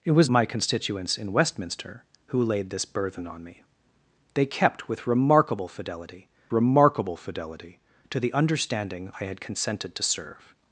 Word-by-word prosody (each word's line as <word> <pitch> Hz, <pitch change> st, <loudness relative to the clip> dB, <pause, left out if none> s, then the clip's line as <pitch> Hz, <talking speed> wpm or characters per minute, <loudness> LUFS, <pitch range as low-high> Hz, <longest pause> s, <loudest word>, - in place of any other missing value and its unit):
It 165 Hz, -, +1 dB
was 155 Hz, -4 st, +7 dB
my 120 Hz, -2 st, +5 dB
constituents 105 Hz, -5 st, -1 dB
in 100 Hz, -3 st, -8 dB
Westminster 135 Hz, -, -1 dB, 0.2 s
who 125 Hz, -1 st, +1 dB
laid 100 Hz, -4 st, -1 dB
this 95 Hz, -1 st, -3 dB
burthen 95 Hz, -3 st, -5 dB
on 85 Hz, 0 st, -13 dB
me: 85 Hz, +1 st, -19 dB, 0.7 s
they 140 Hz, -1 st, +4 dB
kept 135 Hz, -, +1 dB
with 115 Hz, +1 st, -6 dB
remarkable 125 Hz, -5 st, +4 dB
fidelity 85 Hz, +2 st, -12 dB, 0.3 s
remarkable 120 Hz, -5 st, +5 dB
fidelity 80 Hz, +2 st, -11 dB, 0.3 s
to 135 Hz, -, -1 dB
the 120 Hz, -1 st, -1 dB
understanding 105 Hz, -, -1 dB
I -, -, -5 dB
had 95 Hz, -1 st, -8 dB
consented -, -, -5 dB
to -, -, -5 dB
serve. -, -, -2 dB
105 Hz, 150 wpm, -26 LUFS, 90-130 Hz, 0.7 s, was